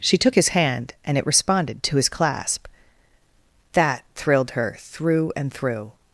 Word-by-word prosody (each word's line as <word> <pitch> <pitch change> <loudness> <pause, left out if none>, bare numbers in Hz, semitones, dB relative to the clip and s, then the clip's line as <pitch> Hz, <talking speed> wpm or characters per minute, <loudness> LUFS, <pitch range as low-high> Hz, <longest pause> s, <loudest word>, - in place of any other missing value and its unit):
She 190 - +4
took 260 +6 +3
his 190 -4 +5
hand 140 -6 0
and 145 -2 -1
it - - -1
responded 180 +3 +2
to 140 - 0
his 135 - +4
clasp. - - -2 1.1
That - - +2
thrilled 135 -4 +1
her 120 -2 -3
through 160 0 -2
and 140 -2 -5
through. 110 -5 -5
145 Hz, 155 wpm, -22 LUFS, 130-165 Hz, 1.1 s, his